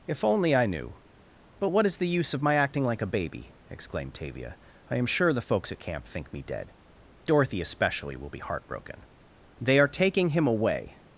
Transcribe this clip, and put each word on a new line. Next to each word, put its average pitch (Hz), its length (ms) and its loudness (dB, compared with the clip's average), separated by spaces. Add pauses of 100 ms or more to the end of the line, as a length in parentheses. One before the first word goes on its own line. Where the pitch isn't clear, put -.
"If 165 160 -2
only 202 320 4
I 123 100 6
knew 73 300 -4 (640)
But 202 100 0
what 202 160 4
is 190 120 0
the 180 100 -2
use 175 260 0
of 147 80 -2
my 147 140 2
acting 139 280 2
like 117 200 0
a 95 120 -2
baby?" 78 380 -4 (160)
exclaimed - 460 -8
Tavia. 62 420 -10 (320)
"I 131 60 -2
am 123 100 0
sure 170 260 2
the 123 140 -2
folks - 260 0
at - 80 -10
camp 76 300 -8
think - 240 -10
me 71 100 -8
dead. 57 300 -8 (540)
Dorothy, 143 340 2
especially, 80 560 -2
will 67 140 -10
be 69 100 -12
heartbroken." - 600 -10 (580)
"They 131 180 4
are 143 120 6
taking 185 400 2
him 156 180 2
away!" 107 520 0 (180)